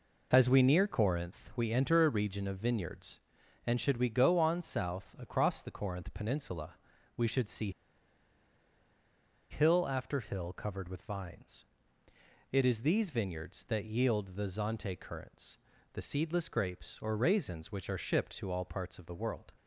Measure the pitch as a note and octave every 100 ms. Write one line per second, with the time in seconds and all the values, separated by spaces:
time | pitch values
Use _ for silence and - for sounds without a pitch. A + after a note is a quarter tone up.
0 | _ _ _ C3 B2 C3+ B2+ D#3+ G3+ -
1 | G2+ F2 F2 - - - A#2 A#2+ C3 E3
2 | D#3+ A2 G#2 G2 G2 F#2+ A#2 A#2 E2 F2
3 | - - _ _ _ _ - B2 - A#2
4 | B2 A#2 C#3 F3+ D#3+ F3 - A#2+ F2+ F#2
5 | - - B2+ - D#3 - - - G2+ F2+
6 | - - G#2+ D3 - E2+ D#2 - _ _
7 | _ - A#2 - A2+ - G#2 - _ _
8 | _ _ _ _ _ _ _ _ _ _
9 | _ _ _ _ _ - D#3 F3 E3+ C3
10 | - C#3 - F#2+ F2 - G#2+ F#2+ F2+ F#2
11 | - G2+ F2+ - - - _ _ _ _
12 | _ _ - _ _ C3+ B2+ A2 B2+ G#3+
13 | G3 A#2+ G2 E2 D#2+ - - A2 G#2+ A2
14 | B2+ G#2+ G2 F#2 G2+ F#2+ G#2+ A2+ G#2 F2+
15 | - E2 - - - - _ _ _ -
16 | - C#3+ D#3 E3+ - A#2 F#2 F2+ - -
17 | A2 G#2+ C3 G#3 C#3+ E2 D#2+ G2+ - F#2+
18 | - D3+ - - G2 F2+ F2+ G2+ F2+ -
19 | F2 F2 A2 E2 - _